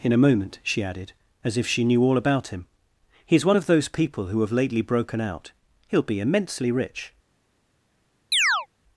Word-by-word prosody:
In 120 -2 +2
a 125 +4 +6
moment 105 -9 +2
she 115 - -1
added 95 0 -10 0.3
as - - -3
if 120 - -1
she 120 - +1
knew 120 +1 +3
all 130 0 +4
about 135 0 0
him. 90 -3 -12 0.6
"He's 160 -2 +3
one 200 +2 +5
of 200 -5 +1
those 155 -5 +3
people 160 - -3
who 110 +4 -3
have 110 +1 -2
lately 125 -2 0
broken 120 -1 -2
out. 110 -4 -7 0.4
He'll - - +2
be 105 -3 -4
immensely 135 - -1
rich." 125 0 -5
120 Hz, 175 wpm, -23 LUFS, 110-140 Hz, 0.6 s, a